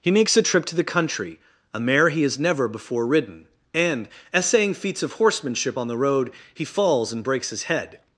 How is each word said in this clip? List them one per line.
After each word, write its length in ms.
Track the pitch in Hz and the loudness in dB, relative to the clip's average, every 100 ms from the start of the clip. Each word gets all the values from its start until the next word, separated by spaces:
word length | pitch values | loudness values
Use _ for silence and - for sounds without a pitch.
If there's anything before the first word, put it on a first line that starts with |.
He 100 | 175 | 4
makes 240 | 202 220 | 4 6
a 60 | 226 | 4
trip 240 | - 180 | 4 0
to 100 | - | 0
the 80 | 160 | -2
country 560 | 151 175 160 - 90 80 _ _ _ | 0 0 0 -4 -8 -10 _ _ _
a 60 | 110 | -4
mare 300 | 120 139 165 | 0 4 4
he 140 | 156 | 2
has 140 | 143 123 | 0 0
never 300 | 160 151 120 | -2 0 -2
before 380 | 110 - 120 | -4 -4 -2
ridden, 400 | 117 156 113 82 80 _ _ | 2 0 0 -16 -20 _ _
and, 360 | 160 170 131 107 - - | -2 -2 -2 -8 -18 -4
essaying 400 | 180 185 226 202 | -2 2 2 2
feats 300 | 180 202 - | -2 -4 -4
of 100 | 156 | -6
horsemanship 680 | - 220 - 139 113 131 117 | 2 2 2 -6 -4 -4 -4
on 100 | 117 | -4
the 100 | 117 | -2
road, 340 | 139 139 127 - - | 0 0 -2 -8 -20
he 100 | - | -10
falls 480 | 151 - 196 135 110 | -6 0 2 2 0
and 100 | 117 | -4
breaks 280 | 110 131 - | -2 -4 -4
his 140 | 110 | -8
head. 340 | - 156 - - _ | -4 -4 -4 -16 _